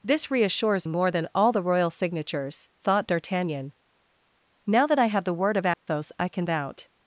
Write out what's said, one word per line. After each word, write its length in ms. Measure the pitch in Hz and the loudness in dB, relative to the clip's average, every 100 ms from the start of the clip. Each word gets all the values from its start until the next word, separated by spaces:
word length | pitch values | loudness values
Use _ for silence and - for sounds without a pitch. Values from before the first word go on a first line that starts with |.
"This 280 | 202 302 - | 0 0 2
reassures 560 | 262 202 - 220 196 165 | 2 2 2 0 0 0
more 260 | 165 185 | 0 0
than 180 | 165 160 | 0 -2
all 180 | 190 220 | 2 2
the 80 | 226 | 2
royal 280 | 180 180 170 | 2 2 2
signatures," 800 | - 175 170 151 151 139 - - _ | 0 -2 -2 -4 -4 -6 -8 -14 _
thought 260 | - 196 220 | 0 0 0
D'Artagnan. 680 | 170 - 185 180 143 139 _ _ _ _ _ _ _ _ _ - | -2 0 -2 -2 -4 -8 _ _ _ _ _ _ _ _ _ 0
"Now 200 | 220 294 | 2 4
that 140 | 277 | 2
I 60 | 233 | 2
have 180 | 208 | 2
the 140 | 180 170 | -2 0
word 180 | 196 208 | 0 0
of 100 | 180 | 0
Athos 460 | 170 - 151 156 - | -2 -2 -4 -4 -4
I 80 | 180 | -4
can 180 | - 170 | -2 -2
out." 400 | 160 139 - - _ | -2 -4 -12 -20 _